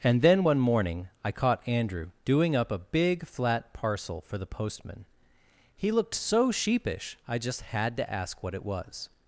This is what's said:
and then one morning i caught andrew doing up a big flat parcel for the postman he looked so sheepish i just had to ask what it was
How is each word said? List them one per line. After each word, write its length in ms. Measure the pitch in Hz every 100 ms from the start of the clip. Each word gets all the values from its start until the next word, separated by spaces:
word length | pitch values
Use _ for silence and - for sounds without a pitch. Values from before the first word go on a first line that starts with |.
and 180 | 123 120
then 240 | 151 190
one 160 | 175 143
morning 500 | 123 117 90 85 90 _
i 60 | 104
caught 360 | - 131 113 -
andrew 420 | 120 113 87 82 _
doing 320 | - 143 170
up 160 | 135 117
a 80 | 98
big 480 | 92 160 175 175 170
flat 460 | - 123 117 -
parcel 480 | - 113 104 - 85
for 160 | - 101
the 100 | 92
postman 580 | - 107 - - 98 98 _ _ _ _ _ _ _
he 140 | 202
looked 240 | 226 220
so 360 | - - 220 254
sheepish 680 | 208 - 233 - 87 - - -
i 120 | 120
just 220 | 120 -
had 340 | - 107 113 117
to 140 | -
ask 320 | 101 92 -
what 120 | 92
it 100 | 92
was 440 | 101 95 - - - _